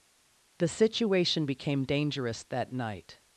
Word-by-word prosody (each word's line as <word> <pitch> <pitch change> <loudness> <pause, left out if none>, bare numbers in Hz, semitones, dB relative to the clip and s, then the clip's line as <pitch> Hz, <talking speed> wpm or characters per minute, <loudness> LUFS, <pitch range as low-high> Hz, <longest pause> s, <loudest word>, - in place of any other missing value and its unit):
The 170 - +3
situation 195 -7 +3
became 140 0 -1
dangerous 140 -5 -1
that - - -5
night. 110 -8 -7
145 Hz, 105 wpm, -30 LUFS, 130-175 Hz, -, The